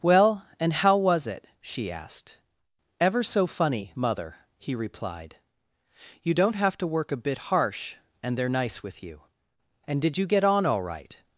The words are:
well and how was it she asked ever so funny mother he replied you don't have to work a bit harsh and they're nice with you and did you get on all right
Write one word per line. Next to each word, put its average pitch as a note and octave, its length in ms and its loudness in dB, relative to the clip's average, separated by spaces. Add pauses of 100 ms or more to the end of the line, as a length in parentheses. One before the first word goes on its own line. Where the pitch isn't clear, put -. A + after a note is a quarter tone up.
well G3 460 6 (120)
and E3 140 2
how G3 240 4
was F3 300 2
it G2+ 200 -8 (140)
she G#2 300 -6
asked - 460 -14 (640)
ever G3 240 2
so G3 220 0
funny C3 500 -2
mother G2+ 420 -2 (200)
he - 180 -8
replied F2+ 600 -10 (880)
you E3 100 0
don't G3 220 2
have G3 220 0
to F3+ 100 -4
work D#3+ 240 -4
a C#3 60 -2
bit B2+ 320 -6
harsh C3+ 460 -2 (280)
and B2 140 -2
they're B2+ 120 0
nice B2+ 320 -2
with - 220 -12
you D#2 180 -14 (640)
and C#3+ 160 -2
did D3+ 160 0
you F#3+ 80 0
get G3 180 2
on G3 220 2
all A2+ 160 0
right E2 380 -10 (180)